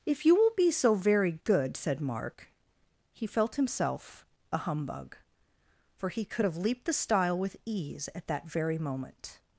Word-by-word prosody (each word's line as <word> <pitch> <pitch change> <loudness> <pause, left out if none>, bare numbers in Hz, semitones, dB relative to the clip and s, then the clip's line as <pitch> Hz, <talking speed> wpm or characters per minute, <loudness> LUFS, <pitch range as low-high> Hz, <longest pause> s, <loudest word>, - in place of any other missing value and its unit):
'If 300 0 -1
you 335 +2 +10
will 445 +3 +6
be 360 -3 +5
so 250 -8 +4
very 200 -4 +3
good,' 140 - +2
said 145 0 -3
Mark. 125 -6 -6 0.6
He 225 - -5
felt 220 +1 0
himself 275 -3 -2 0.3
a - - 0
humbug, 135 - -6 0.8
for 190 - -4
he 220 +3 -4
could 215 +2 -1
have 180 -5 0
leaped 225 +8 -2
the 330 - 0
stile 180 -9 +2
with 190 0 -4
ease 170 -10 -5
at 175 - -11
that 165 - -4
very 160 0 -1
moment. 130 -4 -8
195 Hz, 170 wpm, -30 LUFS, 160-230 Hz, 0.8 s, you